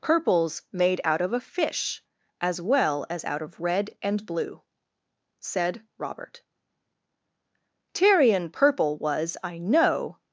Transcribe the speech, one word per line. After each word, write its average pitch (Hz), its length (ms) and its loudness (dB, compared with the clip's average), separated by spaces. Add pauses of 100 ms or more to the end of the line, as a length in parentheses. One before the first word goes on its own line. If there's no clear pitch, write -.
"Purple's 196 680 2
made 180 320 2
out 160 180 2
of 185 100 -2
a 247 80 -2
fish, - 640 -4 (380)
as 180 180 -2
well 175 500 0
as 170 140 -6
out 151 180 -4
of 165 180 -10
red 180 420 -2
and 208 240 -2
blue," 165 380 -4 (760)
said 180 440 -4 (160)
Robert. - 420 -10 (1500)
"Tyrian 240 560 4
purple 180 480 2
was, 156 460 -4
I 175 140 -8
know." 170 600 0 (140)